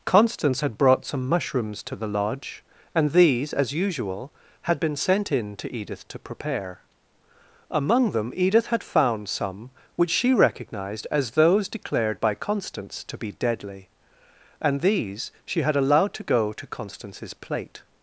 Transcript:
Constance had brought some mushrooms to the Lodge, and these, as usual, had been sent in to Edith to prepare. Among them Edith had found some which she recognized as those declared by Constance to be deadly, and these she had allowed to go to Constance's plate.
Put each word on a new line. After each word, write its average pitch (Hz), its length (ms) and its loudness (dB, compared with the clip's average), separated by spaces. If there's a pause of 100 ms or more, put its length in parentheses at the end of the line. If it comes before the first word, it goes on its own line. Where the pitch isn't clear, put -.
Constance 185 580 4
had 123 180 -2
brought 131 280 6
some 127 220 -4
mushrooms 127 560 -2
to - 120 -8
the 107 120 -4
Lodge, 104 560 -4 (320)
and 151 160 2
these, 151 420 4
as 127 200 -2
usual, 139 580 -2 (300)
had 170 180 0
been 151 160 0
sent 196 360 0
in 104 260 -2
to - 160 -8
Edith 104 340 -8
to - 120 -12
prepare. 110 640 -6 (880)
Among 190 400 2
them 113 240 0
Edith 190 320 2
had 226 160 -2
found 113 460 2
some 101 420 -6 (240)
which 170 160 2
she 254 220 2
recognized 113 760 0
as 139 200 0
those 180 360 4
declared 110 540 -2
by 110 120 2
Constance 117 720 -6
to - 120 -12
be 107 160 -6
deadly, 101 560 -4 (720)
and 139 200 0
these 135 500 -2 (140)
she - 160 -2
had 143 140 0
allowed 143 400 2
to - 80 -10
go 113 300 2
to - 140 -14
Constance's 101 680 -10
plate. - 480 -8 (220)